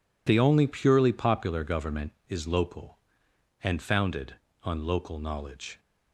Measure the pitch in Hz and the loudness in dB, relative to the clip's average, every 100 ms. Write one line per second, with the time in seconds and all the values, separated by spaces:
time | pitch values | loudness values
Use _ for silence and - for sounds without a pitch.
0 | _ _ - 110 135 151 143 - 139 135 | _ _ 2 4 6 4 2 2 4 6
1 | 127 - 120 107 95 82 76 82 78 76 | 4 2 0 0 -2 -4 -2 -4 -2 -6
2 | 76 _ _ 92 78 87 85 87 80 _ | -8 _ _ -8 0 0 0 -6 -18 _
3 | _ _ _ _ _ _ 98 85 - 101 | _ _ _ _ _ _ -4 -4 0 0
4 | 98 78 67 - _ _ 95 80 78 90 | 0 -4 -10 -16 _ _ -6 -4 -2 -2
5 | - 80 76 76 71 67 - - _ _ | -4 -10 -6 -8 -10 -14 -16 -18 _ _
6 | _ | _